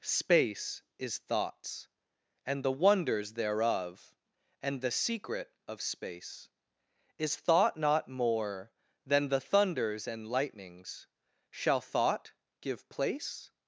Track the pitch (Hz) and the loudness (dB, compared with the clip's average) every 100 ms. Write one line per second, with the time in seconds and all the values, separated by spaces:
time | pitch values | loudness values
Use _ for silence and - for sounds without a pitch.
0 | - - - 170 120 101 - - _ _ | -4 -4 4 4 4 -2 -10 -12 _ _
1 | 127 - _ 113 92 _ - - - _ | -6 -6 _ -2 -2 _ -14 -12 -16 _
2 | _ _ _ _ - 139 131 135 185 202 | _ _ _ _ -6 0 0 4 6 6
3 | 143 110 104 117 107 107 113 101 90 92 | 2 0 -2 -2 0 2 2 0 -4 -10
4 | - _ _ _ _ _ 139 139 123 - | -20 _ _ _ _ _ -6 -2 -2 -2
5 | - 233 - 104 90 _ - 110 - - | -2 -4 -4 -6 -6 _ -12 -8 -8 -6
6 | 101 87 - - - _ _ _ _ _ | -8 -8 -12 -16 -18 _ _ _ _ _
7 | _ - 156 - - 170 220 151 151 151 | _ -6 -6 -2 4 4 4 2 2 2
8 | - 131 120 113 104 98 101 _ _ _ | 0 -2 0 0 -2 -6 -12 _ _ _
9 | 131 143 143 135 - 202 202 139 110 107 | 0 2 2 -2 4 4 4 0 -2 -2
10 | 120 113 110 123 147 - 95 87 92 - | -6 -8 -2 -2 -2 -6 -16 -14 -16 -16
11 | - _ _ _ _ - 160 131 - 127 | -18 _ _ _ _ -2 0 0 0 2
12 | 120 202 - _ _ _ 139 120 _ - | 2 0 -8 _ _ _ -6 -6 _ -2
13 | 143 277 - - - _ | -2 -2 -8 -12 -18 _